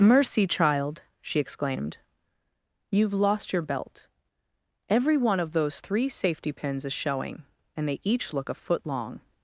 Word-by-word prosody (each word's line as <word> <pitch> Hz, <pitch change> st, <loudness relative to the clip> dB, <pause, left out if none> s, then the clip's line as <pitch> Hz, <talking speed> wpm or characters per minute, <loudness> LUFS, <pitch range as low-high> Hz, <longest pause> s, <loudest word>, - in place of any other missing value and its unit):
"Mercy, 225 Hz, -2 st, +7 dB
child!" 150 Hz, -3 st, +2 dB, 0.2 s
she 160 Hz, -, -1 dB
exclaimed. 135 Hz, -, -3 dB, 0.9 s
"You've 205 Hz, +1 st, +3 dB
lost 200 Hz, +1 st, +1 dB
your 180 Hz, -, +2 dB
belt. 140 Hz, -4 st, -6 dB, 0.8 s
Every 250 Hz, +9 st, +4 dB
one 230 Hz, -9 st, +3 dB
of 165 Hz, -2 st, -2 dB
those 155 Hz, -3 st, 0 dB
three 220 Hz, +7 st, 0 dB
safety 170 Hz, -, -1 dB
pins 140 Hz, -1 st, -4 dB
is 135 Hz, -, -2 dB
showing, 140 Hz, +1 st, -3 dB, 0.3 s
and 150 Hz, -1 st, -2 dB
they 140 Hz, -, -2 dB
each 220 Hz, -5 st, 0 dB
look 135 Hz, -2 st, -3 dB
a -, -, -1 dB
foot -, -, -2 dB
long!" -, -, -5 dB
165 Hz, 155 wpm, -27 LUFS, 145-205 Hz, 0.9 s, Mercy